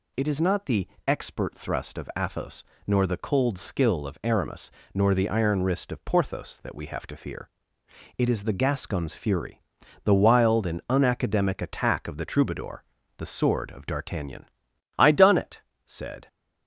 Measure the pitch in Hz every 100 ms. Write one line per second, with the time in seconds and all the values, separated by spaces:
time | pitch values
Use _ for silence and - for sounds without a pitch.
0 | _ - 139 143 170 202 - 110 92 -
1 | - 143 - - 95 - - 76 - 82
2 | 73 - 92 - 60 - - _ - 98
3 | 95 87 - 143 123 92 - - 127 82
4 | 71 - 113 110 69 - - - - 98
5 | 98 95 95 110 107 101 92 87 - 80
6 | - 175 - 57 - - - - 76 -
7 | - 73 - - - _ _ _ _ -
8 | - - 120 113 104 98 131 139 - 92
9 | 82 - 110 90 58 - _ _ - -
10 | - 98 104 123 117 113 92 82 - 135
11 | 131 123 110 101 98 95 92 - 120 87
12 | - 76 82 139 113 78 52 50 _ _
13 | _ - 78 - 147 73 55 - 69 73
14 | - 85 71 57 - _ _ _ _ -
15 | 139 147 190 175 - - _ _ - -
16 | 60 50 - _ _ _